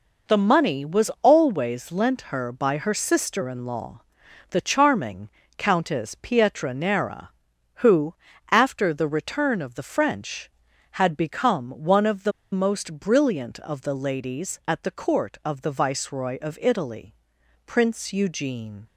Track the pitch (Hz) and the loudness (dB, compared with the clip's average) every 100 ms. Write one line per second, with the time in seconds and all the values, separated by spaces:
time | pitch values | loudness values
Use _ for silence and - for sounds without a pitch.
0 | _ _ _ 208 202 302 262 135 147 196 | _ _ _ 2 6 4 4 -2 -2 0
1 | 220 - 247 311 311 170 120 123 - 175 | -2 2 6 8 6 2 -2 -4 -6 -2
2 | 240 254 - 135 120 127 135 147 208 208 | 0 -2 -4 -6 -4 -2 -2 0 -2 -4
3 | - 330 - - 127 123 123 120 123 - | 0 -2 -2 -6 -6 -6 -6 -6 -8 -16
4 | _ _ - - _ 185 - - 294 240 | _ _ -20 -20 _ -4 0 4 4 4
5 | 120 92 107 _ _ - - 175 160 139 | -2 -8 -16 _ _ -4 0 0 0 -4
6 | 107 - - 240 208 - 143 127 175 202 | -6 -12 -2 2 2 0 -6 -4 -2 0
7 | 117 - - _ _ _ _ - 240 170 | -2 -8 -18 _ _ _ _ 2 6 6
8 | 151 _ _ - - 208 262 - 190 147 | 2 _ _ -20 2 4 4 2 -2 0
9 | 156 151 - - 294 214 131 120 - - | 0 -2 -4 -2 0 0 -4 -10 -6 0
10 | 302 101 - - - _ _ _ _ - | 0 -2 -10 -14 -14 _ _ _ _ 0
11 | 185 156 160 - 254 170 120 - 156 196 | 0 2 -4 0 0 0 -4 -8 2 4
12 | 214 202 208 - _ 190 196 202 - 151 | 4 0 -4 -6 _ -2 0 -2 -8 -8
13 | 190 254 285 160 120 - - 143 147 139 | 2 2 2 -2 -6 -12 -10 -6 -4 -4
14 | 139 135 127 127 185 - - 165 - - | -4 -4 -6 -8 -8 -8 -4 -4 -4 -6
15 | - 285 110 - - 135 156 135 139 139 | -2 0 -2 -6 -6 -4 -6 -2 -2 -2
16 | - 139 127 131 156 151 247 226 135 110 | -6 -6 -6 -6 -8 -2 0 0 -4 -10
17 | - _ _ _ _ _ - 240 233 226 | -16 _ _ _ _ _ -4 0 0 -2
18 | - 196 196 - 139 123 110 104 110 | -6 -2 -2 -2 -8 -8 -10 -14 -18